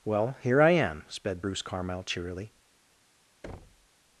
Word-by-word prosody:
"Well, 110 +5 -1
here 130 +3 +4
I 155 +2 +9
am!" 135 - +2
sped 90 -2 -7
Bruce 95 0 -4
Carmyle 90 0 -7
cheerily. 90 +4 -7
95 Hz, 115 wpm, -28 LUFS, 90-125 Hz, -, I